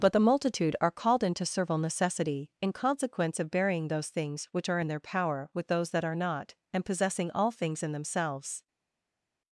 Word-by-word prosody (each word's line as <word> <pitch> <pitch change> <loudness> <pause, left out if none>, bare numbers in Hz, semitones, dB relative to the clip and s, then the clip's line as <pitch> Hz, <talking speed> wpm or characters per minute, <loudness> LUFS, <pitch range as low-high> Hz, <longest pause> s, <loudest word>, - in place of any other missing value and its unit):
But 195 +1 +6
the 210 - +7
multitude 225 - +4
are 170 +1 +4
called 235 +5 +3
into 180 -1 +1
servile 170 -2 0
necessity, 160 -3 0
in 195 0 +1
consequence 250 - 0
of 170 -2 -3
burying 180 -4 +1
those 155 -1 -1
things 150 -3 -4
which 180 0 -2
are 175 -1 +2
in 170 -2 0
their 150 0 -3
power, 150 -5 -2
with 175 -1 -4
those 170 -1 +1
that 165 -1 0
are 160 0 -2
not, 170 -4 -3 0.2
and 185 0 -1
possessing 190 -3 0
all 205 +7 +3
things 170 -9 -3
in 160 -3 -3
themselves. 150 -1 -3
170 Hz, 190 wpm, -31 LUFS, 155-190 Hz, 0.2 s, the